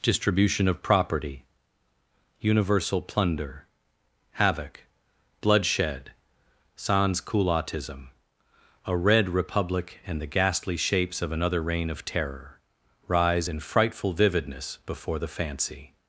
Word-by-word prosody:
Distribution 100 0 +3
of 90 -3 0
property, 70 -4 +1 0.9
universal 100 -4 +2
plunder, 75 -8 -2 0.6
havoc, - - -1 0.5
bloodshed, 85 -9 +2 0.6
sans 100 -2 +1
culottism, 80 - -2 0.8
a 90 - 0
red 105 +2 +5
republic 90 0 -2
and 80 -4 -4
the 75 - -6
ghastly 95 +3 +1
shapes 90 +2 0
of 85 -2 -3
another 85 +1 0
Reign 85 0 -2
of 75 - -8
Terror 70 -1 -5 0.5
rise 85 -1 +2
in 80 -3 -5
frightful 110 +3 +1
vividness 85 -8 0
before - - -5
the - - -4
fancy. 70 -3 -4
90 Hz, 105 wpm, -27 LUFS, 80-95 Hz, 0.9 s, red